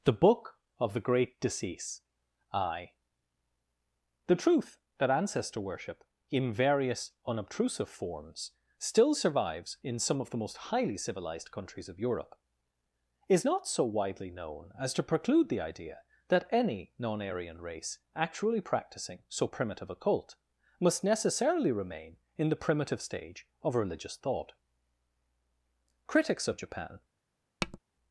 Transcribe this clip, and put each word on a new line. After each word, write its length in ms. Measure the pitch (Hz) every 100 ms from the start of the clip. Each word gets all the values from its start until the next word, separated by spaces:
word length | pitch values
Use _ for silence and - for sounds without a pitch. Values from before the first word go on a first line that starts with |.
The 200 | - 113
Book 320 | 185 233 - _ _ _
Of 160 | 117
the 40 | 107
Great 400 | 117 123 123 _
Decease. 600 | 117 - 101 80 - - _ _ _ _ _
I 420 | 98 90 82 87 _ _ _ _ _ _ _ _ _ _ _ _ _
The 100 | -
truth 440 | 180 330 330 - - _ _
that 140 | 131
ancestor 500 | 135 196 - - 113
worship, 420 | 98 87 - 82 _ _ _
in 200 | 135 131
various 600 | 107 131 143 131 113 - _ -
unobtrusive 600 | 113 98 - 247 - -
forms, 640 | - 92 78 78 - - _ _ _
still 340 | - - 277
survives 640 | 285 185 139 92 80 - -
in 160 | 139 120
some 200 | - 143
of 120 | 123
the 80 | 120
most 180 | 107 -
highly 400 | - 240 208 98
civilized 540 | - 95 85 82 -
countries 360 | - 95 - 90
of 120 | 90
Europe, 360 | 120 101 - - _ _ _ _ _ _ _ _ -
is 160 | 185
not 220 | 269 370 -
so 160 | -
widely 480 | 127 104 98 95 92
known 400 | 90 80 76 87 -
as 120 | 131
to 80 | -
preclude 460 | - 160 - 320 320
the 120 | 110
idea 400 | 82 87 80 - _ _ _
that 180 | 180 -
any 440 | 233 226 104 - -
non 240 | 117 107
Aryan 400 | 98 90 85 85
race 380 | 85 82 - - _
actually 440 | 160 165 - 208 233
practicing 640 | - 110 - - - 92 _
so 180 | - 131
primitive 440 | - 117 104 98
a 60 | 90
cult 420 | - 175 - - _ _ _ _
must 240 | 175 -
necessarily 720 | 196 220 185 - 262 349 202
remain 420 | 104 90 80 80 85 _ -
in 100 | 156
the 140 | 156
primitive 400 | - 151 139 123
stage 480 | - - 80 - - _
of 140 | 156 120
religious 400 | 98 80 - -
thought. 380 | 139 90 - _ _ _ _ _ _ _ _ _ _ _ _ _ _ _ -
Critics 400 | 311 311 - -
of 100 |
Japan 440 | - - - 80 - _ _ _ _ _ _ - - _ _ _